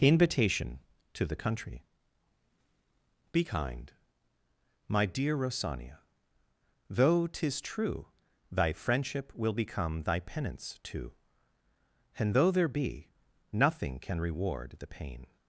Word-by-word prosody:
Invitation 135 - +6 0.3
to - - 0
the - - -4
Country 110 - -4 1.5
Be 170 - +4
kind, 70 - -5 1.0
my 105 0 +4
dear 135 +10 0
Rosania, 120 - -3 0.9
though 170 +7 +5
'tis 150 -4 -2
true 220 +8 -3 0.4
Thy 90 -3 +3
friendship 135 - -1
will 110 -1 +1
become 85 -7 -2
thy 90 +1 +1
penance 90 -1 -6
too; - - -8 1.0
and 105 0 +1
Though 150 +9 +7
there 180 -3 +4
be 125 - -3 0.4
nothing 130 - +2
can 85 - -4
reward 80 -6 -3
the - - -11
pain. 65 -4 -11
110 Hz, 110 wpm, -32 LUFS, -, 1.5 s, Though